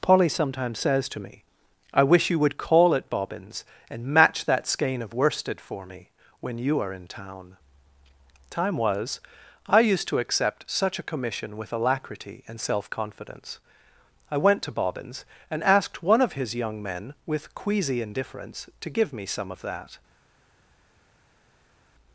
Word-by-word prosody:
Polly 185 -2 +6
sometimes 130 -7 -2
says 135 -1 +1
to - - -8
me, - - -14 0.5
"I - - +6
wish 170 +6 +6
you 165 - +2
would 145 -1 +2
call 165 +1 +6
at 135 - -4
Bobbin's, 100 0 -6 0.2
and 115 +2 -9
match 160 +3 +6
that - - +2
skein 130 -1 0
of 115 -5 -8
worsted - - 0
for 95 - -10
me, 90 0 -17 0.3
when 120 - -7
you 140 +5 0
are 95 - -3
in 95 -2 -12
town." 95 -1 -13 0.9
Time 175 0 -1
was, 110 +2 -1 0.5
I 215 +3 +8
used 205 -5 +2
to - - 0
accept - - 0
such 190 -1 0
a - - -8
commission 120 - -5
with 110 0 -9
alacrity 130 +3 -3
and 115 +1 -12
self 105 -2 -2
confidence. 110 -1 -9 0.7
I 145 - -1
went 200 +7 +4
to - - -4
Bobbin's, 125 +8 -5 0.3
and 155 +1 -3
asked 195 0 +4
one 215 +8 +5
of 255 - +2
his 125 -4 -4
young 110 -3 -4
men, 100 +6 -7
with 155 -1 -4
queasy 190 - -1
indifference, 115 +4 -8
to - - -7
give 220 -10 0
me 100 -4 -8
some - - -4
of - - -11
that. - - -8
130 Hz, 160 wpm, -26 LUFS, 110-165 Hz, 0.9 s, I